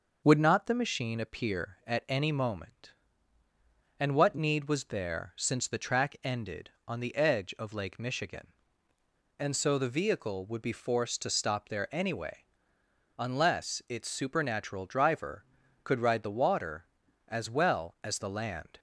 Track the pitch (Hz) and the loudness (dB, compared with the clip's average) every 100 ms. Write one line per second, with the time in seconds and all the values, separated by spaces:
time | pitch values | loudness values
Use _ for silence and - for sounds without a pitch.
0 | _ _ 147 151 156 196 - 240 233 - | _ _ 6 8 8 4 2 -2 -2 -2
1 | 113 113 113 - 117 90 98 - - 117 | -4 -4 -6 -4 -2 -2 -4 -10 -4 -4
2 | - 135 151 143 127 92 - _ - _ | -2 0 0 0 -2 -4 -12 _ -20 _
3 | _ _ _ _ _ _ _ _ _ _ | _ _ _ _ _ _ _ _ _ _
4 | 143 139 196 - 151 151 143 143 - 107 | 0 6 4 4 0 0 0 -2 -2 -4
5 | 90 85 92 - - 127 - 113 - 127 | -2 -4 -6 -6 -2 -2 -2 -4 0 0
6 | 143 - 135 123 98 80 - _ - 117 | 0 -4 -6 -4 -6 -10 -12 _ -8 -6
7 | 120 - 156 117 92 - 110 104 95 - | -4 2 2 2 -2 -8 -6 -4 -6 -6
8 | 120 - 104 - - _ _ _ _ _ | -6 -6 -6 -10 -16 _ _ _ _ _
9 | _ _ _ - 143 139 151 143 131 139 | _ _ _ -4 -2 0 2 2 2 0
10 | 208 185 110 95 95 113 117 - - 120 | 0 0 -2 -4 -4 -4 -4 -4 0 0
11 | 120 - 110 - 113 104 - 107 98 156 | 2 -2 -2 0 0 -2 -2 -6 -4 -2
12 | 190 117 76 - _ _ _ _ _ _ | -2 -2 -6 -10 _ _ _ _ _ _
13 | _ - 123 131 170 98 - - - 117 | _ -6 -4 4 4 2 -4 -8 -6 -8
14 | - - 135 165 139 107 - 98 95 131 | -6 -4 -2 0 0 -2 -4 -8 -4 2
15 | 147 160 69 - _ _ _ _ - 127 | 2 2 -6 -10 _ _ _ _ -2 2
16 | 117 113 104 107 151 196 85 78 _ _ | 4 2 0 2 2 2 -2 -10 _ _
17 | _ _ _ 113 110 123 180 104 85 _ | _ _ _ -6 -2 2 4 2 -2 _
18 | 107 - 101 101 113 82 - - | -6 -4 -4 -4 -4 -6 -10 -20